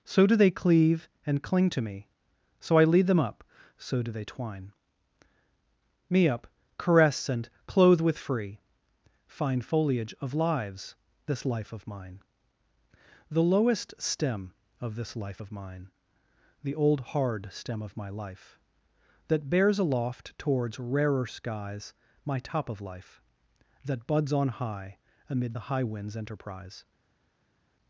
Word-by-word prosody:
So 190 0 +6
do 230 - +6
they 205 -4 +7
cleave 165 -2 +4 0.2
and 145 -1 -1
cling 185 0 +3
to 135 - -2
me, 100 -2 -8 0.5
So 165 - +3
I 160 - +10
lead 175 +4 +6
them 190 -3 +5
up, 125 -9 -3 0.3
so 125 - -3
do 120 0 -5
they 110 -1 -8
twine 105 -4 -10 1.4
Me 180 -1 +6
up, 120 -5 -3 0.3
caress 160 -5 +5
and 120 -2 -3 0.2
clothe 180 -3 +7
with 165 -2 +2
free 105 -6 -5 0.7
Fine 130 -4 -2
foliage 130 -5 0
of 135 -2 -6
lives 145 -12 -2 0.3
this 145 -4 -4
life 115 -6 -3
of 110 -4 -13
mine; 95 -2 -12 1.1
The 165 +1 +2
lowest 205 +5 +3
stem 105 - -3 0.3
of 120 -3 -6
this 120 +1 -8
life 100 -3 -8
of 110 -1 -13
mine, 95 -2 -12 0.7
The 140 0 -4
old 150 -2 +3
hard 120 -6 -3
stem 115 +1 -7
of 105 0 -12
my 105 -2 -8
life 100 -2 -12 0.7
That 155 -3 0
bears 195 +4 +4
aloft 125 -9 -2
towards 125 -5 -2
rarer 135 0 0
skies 105 -2 -9 0.3
My 140 -3 -2
top 150 +1 -5
of 105 -3 -8
life, 95 -1 -14 0.6
that 130 -4 -5
buds 150 -2 +1
on 140 -2 +2
high 105 -5 -8 0.3
Amid 125 -3 -2
the 120 +2 -9
high 135 -2 -1
wind's 105 -2 -6
enterprise. 105 -3 -11
125 Hz, 140 wpm, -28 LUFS, 105-155 Hz, 1.4 s, I